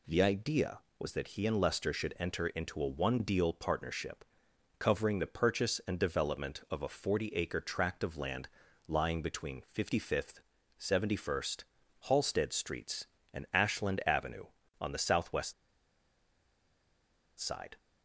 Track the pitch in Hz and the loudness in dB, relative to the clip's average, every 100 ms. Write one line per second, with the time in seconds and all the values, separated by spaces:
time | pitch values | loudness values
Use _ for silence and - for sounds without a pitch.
0 | - 80 98 98 123 156 80 - _ _ | 2 4 4 2 0 0 0 -4 _ _
1 | - - 69 - 104 107 87 - 80 71 | -4 -4 -4 -2 0 4 2 2 -2 -2
2 | 76 - 90 - 85 82 80 80 71 69 | -4 -2 -4 -2 -4 -2 -6 -2 -2 2
3 | 98 123 101 95 82 - - 80 - - | 2 2 2 2 2 0 -2 -2 -2 -8
4 | - - - _ _ _ _ _ 113 104 | -8 -12 -20 _ _ _ _ _ 2 4
5 | 107 101 80 - 120 - 120 - - 90 | 4 2 0 4 2 4 -2 -2 -4 0
6 | 92 82 73 69 69 - - 73 69 - | 2 4 2 0 -4 -8 -6 -4 -4 -4
7 | 98 104 107 92 85 85 - - 90 - | 0 0 0 -2 0 -2 -4 0 -2 0
8 | 95 76 69 65 65 - - _ - 78 | -4 -2 -6 -6 -10 -16 -20 _ 0 2
9 | 82 82 78 - 73 65 - - 104 - | 2 0 -2 -4 -8 -10 -6 -4 0 -2
10 | - 71 - - _ _ _ _ - 92 | 0 -2 -2 -18 _ _ _ _ 0 2
11 | 104 101 - 69 - - - _ _ _ | 2 -2 -2 -4 -4 -8 -12 _ _ _
12 | - 139 139 - 73 - - 64 - - | 2 2 4 0 0 -2 -4 -8 -8 -10
13 | - _ _ - 69 90 104 - 101 95 | -10 _ _ -12 0 2 2 0 -2 0
14 | - 73 62 - - _ _ _ 76 69 | 2 2 0 -12 -14 _ _ _ -6 -2
15 | - 87 - 73 - - _ _ _ _ | 2 2 2 -4 -4 -12 _ _ _ _
16 | _ _ _ _ _ _ _ _ _ _ | _ _ _ _ _ _ _ _ _ _
17 | _ _ _ - - - 50 - _ _ | _ _ _ -10 -6 -6 -8 -16 _ _